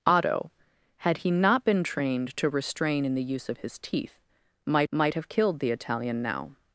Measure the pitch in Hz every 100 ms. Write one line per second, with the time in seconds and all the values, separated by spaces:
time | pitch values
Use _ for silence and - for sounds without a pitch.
0 | - 175 - - - _ _ _ _ _
1 | 175 165 185 175 190 254 - 196 170 -
2 | 139 127 127 - 151 143 - - 156 147
3 | 139 131 127 135 - 120 117 - - -
4 | - _ _ _ _ _ - 147 147 151
5 | 151 160 - - 214 156 127 117 - 117
6 | 120 117 120 69 73 139 _